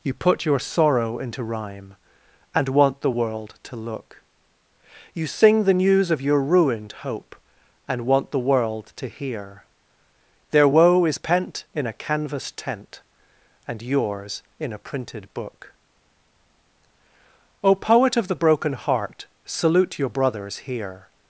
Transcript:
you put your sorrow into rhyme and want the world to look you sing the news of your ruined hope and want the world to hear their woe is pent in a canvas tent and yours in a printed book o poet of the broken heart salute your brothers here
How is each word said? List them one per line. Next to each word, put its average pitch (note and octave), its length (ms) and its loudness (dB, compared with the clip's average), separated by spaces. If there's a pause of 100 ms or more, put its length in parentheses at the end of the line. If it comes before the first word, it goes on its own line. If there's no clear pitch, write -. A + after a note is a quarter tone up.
you C3 100 -4
put - 320 0
your C#3+ 140 2
sorrow B2 600 0
into B2 240 -8
rhyme G2+ 500 -8 (600)
and C#3+ 140 0
want C3+ 320 2
the C#3 100 0
world A2 540 -4
to - 120 -14
look A2+ 460 -12 (920)
you E3 120 -4
sing G#3+ 380 4
the F#3 100 4
news F#3+ 360 4
of C#3+ 120 0
your C#3+ 180 2
ruined C3+ 640 0
hope - 340 -10 (500)
and B2 200 -4
want C3+ 260 2
the C#3 80 0
world A#2+ 560 0
to B2+ 120 -10
hear G#2 560 -10 (880)
their D3 180 6
woe E3+ 360 6
is D#3 140 -2
pent F3+ 460 -2 (100)
in C#3 140 -4
a A2 40 -6
canvas D3+ 640 -6
tent - 440 -10 (680)
and A2+ 160 -8
yours G#2+ 600 -4 (180)
in B2+ 140 -6
a G#2 40 -10
printed A#2 540 -10
book - 420 -12 (1900)
o G3 100 6
poet A#3+ 440 4
of F#3+ 100 -2
the D#3+ 80 -2
broken D#3 380 2
heart A2+ 540 -4 (180)
salute F3+ 520 0
your C3+ 120 -2
brothers A2 480 -2
here G2 500 -10 (220)